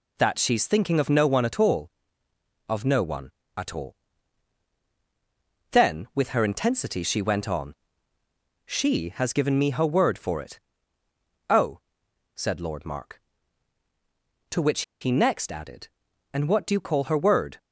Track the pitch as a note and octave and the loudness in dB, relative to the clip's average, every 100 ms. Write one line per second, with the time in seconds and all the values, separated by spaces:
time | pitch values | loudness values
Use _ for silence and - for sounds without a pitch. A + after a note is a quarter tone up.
0 | _ _ A2+ - - A2+ - G#3+ F#3+ E3 | _ _ 0 2 -2 0 2 0 2 0
1 | C#3+ D3 D3+ C3 A#2 - G#3+ F2+ D2 _ | 4 4 4 2 0 2 2 2 -4 _
2 | _ _ _ _ _ _ - A2 B2+ C3+ | _ _ _ _ _ _ -6 -2 2 0
3 | E2+ C#2+ C2 _ _ - F#2 D#2+ C2+ _ | 0 -6 -8 _ _ -10 -8 -8 -10 _
4 | _ _ _ _ _ _ _ _ _ _ | _ _ _ _ _ _ _ _ _ _
5 | _ _ _ _ _ _ _ A#3+ D#3 D#2+ | _ _ _ _ _ _ _ 4 4 0
6 | - - C3 B2 G#2+ G2+ A#3 B3+ - F#2 | -4 -2 0 2 0 2 0 -2 -4 -4
7 | E2+ A2 G2 G#2 G2+ F2 C#2 - _ _ | -2 -2 0 0 0 -4 -6 -16 _ _
8 | _ _ _ _ _ _ - - C#4+ G#3 | _ _ _ _ _ _ -10 -4 0 0
9 | E2+ - B2+ - C3+ C#3 C#3+ B2+ D#3+ E3+ | -2 -4 -2 0 2 2 2 0 0 2
10 | D#3 - - D#2+ C#2 - _ _ _ _ | 2 0 -4 -6 -6 -16 _ _ _ _
11 | _ _ _ _ - A3 F#2 C#2 _ _ | _ _ _ _ 0 2 2 -6 _ _
12 | _ _ _ - - E2+ E2 D2+ D#2+ C#2+ | _ _ _ -6 -6 -4 -6 -6 -8 -10
13 | - - _ _ _ _ _ _ _ _ | -10 -20 _ _ _ _ _ _ _ _
14 | _ _ _ _ _ - D3 - - _ | _ _ _ _ _ 0 0 0 -8 _
15 | C3 B2+ B3 - - D#2 D2+ B1 - _ | 0 2 2 0 -8 -10 -12 -16 -20 _
16 | _ _ _ C#3 D3 G3+ - G3+ - D3 | _ _ _ -4 0 0 0 -4 0 -2
17 | C3+ D#3 F#3 D3+ D2 - _ | 0 2 4 2 0 -10 _